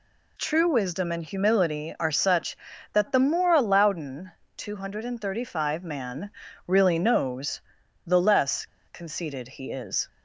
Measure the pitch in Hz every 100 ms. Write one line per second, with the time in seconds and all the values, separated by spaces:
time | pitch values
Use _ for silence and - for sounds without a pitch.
0 | _ _ _ - - 311 349 269 190 170
1 | 175 170 160 190 202 226 165 151 156 -
2 | 160 - 190 180 - - - - - 214
3 | 208 254 262 339 359 330 220 196 208 180
4 | 143 135 185 _ _ - - 202 196 208
5 | 240 240 202 196 247 165 151 160 185 143
6 | 127 127 202 - - - - 190 190 170
7 | 196 226 135 127 143 - _ _ _ _
8 | - 180 190 190 139 - - _ _ -
9 | 170 - 160 135 123 - 127 131 120 -
10 | - _